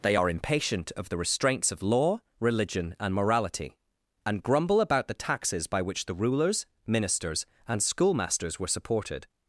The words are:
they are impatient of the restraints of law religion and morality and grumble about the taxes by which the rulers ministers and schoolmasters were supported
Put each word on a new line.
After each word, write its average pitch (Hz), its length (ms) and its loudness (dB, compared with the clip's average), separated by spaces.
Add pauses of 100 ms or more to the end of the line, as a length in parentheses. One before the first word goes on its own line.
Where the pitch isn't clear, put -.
they 104 140 4
are 90 160 4
impatient 95 640 -2
of - 140 -8
the 95 80 -2
restraints - 540 0
of 90 100 -10
law 135 380 2 (200)
religion 104 600 0
and 98 140 -2
morality 101 640 0 (500)
and 104 160 -2
grumble 170 380 2
about 143 280 2
the - 60 -6
taxes - 540 -4
by 95 140 0
which 92 240 -4
the 95 80 -6
rulers 131 520 0 (200)
ministers 101 600 0 (220)
and 113 140 0
schoolmasters 113 760 0
were - 100 -4
supported - 600 -4 (200)